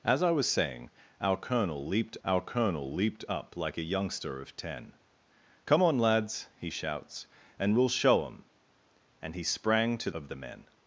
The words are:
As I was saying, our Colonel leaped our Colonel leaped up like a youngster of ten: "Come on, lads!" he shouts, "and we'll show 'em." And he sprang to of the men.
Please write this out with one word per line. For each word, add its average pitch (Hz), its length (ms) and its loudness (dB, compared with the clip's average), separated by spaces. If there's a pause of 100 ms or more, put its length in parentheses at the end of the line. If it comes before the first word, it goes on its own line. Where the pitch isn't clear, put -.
As 139 200 2
I 175 80 4
was 156 180 2
saying, 64 400 0 (300)
our 95 180 2
Colonel 90 500 0
leaped 110 360 0
our 92 180 2
Colonel 82 520 -2
leaped 107 340 0
up 87 280 -6
like 80 220 -4
a 85 40 -4
youngster 82 600 -4
of - 140 -16
ten: 62 380 -10 (720)
"Come 165 160 4
on, 156 160 4
lads!" 110 500 2 (100)
he 85 120 -6
shouts, - 560 -6 (320)
"and 101 180 2
we'll 127 120 4
show 117 380 4
'em." 55 180 -14 (800)
And 82 120 -6
he 85 100 -6
sprang 113 560 0
to 101 120 -4
of 80 160 -10
the 69 80 -8
men. 60 320 -12 (180)